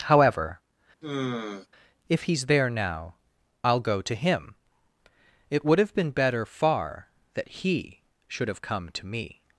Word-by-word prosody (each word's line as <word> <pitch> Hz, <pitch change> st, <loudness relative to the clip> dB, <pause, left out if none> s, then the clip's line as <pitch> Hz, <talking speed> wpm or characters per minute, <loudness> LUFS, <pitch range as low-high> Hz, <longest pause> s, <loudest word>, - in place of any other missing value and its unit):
However, 125 Hz, -, +6 dB, 1.5 s
if 165 Hz, -1 st, +2 dB
he's 160 Hz, -7 st, 0 dB
there 140 Hz, -3 st, +5 dB
now 90 Hz, -7 st, -4 dB, 0.5 s
I'll 120 Hz, 0 st, +4 dB
go 105 Hz, -4 st, 0 dB
to 120 Hz, -, -3 dB
him. 155 Hz, -, 0 dB, 1.0 s
It 145 Hz, +1 st, 0 dB
would 160 Hz, +2 st, +7 dB
have 210 Hz, 0 st, +3 dB
been 170 Hz, -8 st, 0 dB
better 130 Hz, -4 st, +2 dB
far 155 Hz, +8 st, 0 dB, 0.3 s
that -, -, -5 dB
he -, -, -3 dB, 0.3 s
should -, -, -4 dB
have -, -, -5 dB
come 85 Hz, -, -5 dB
to 95 Hz, -, -8 dB
me." 110 Hz, +3 st, -8 dB
125 Hz, 140 wpm, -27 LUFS, 105-150 Hz, 1.5 s, would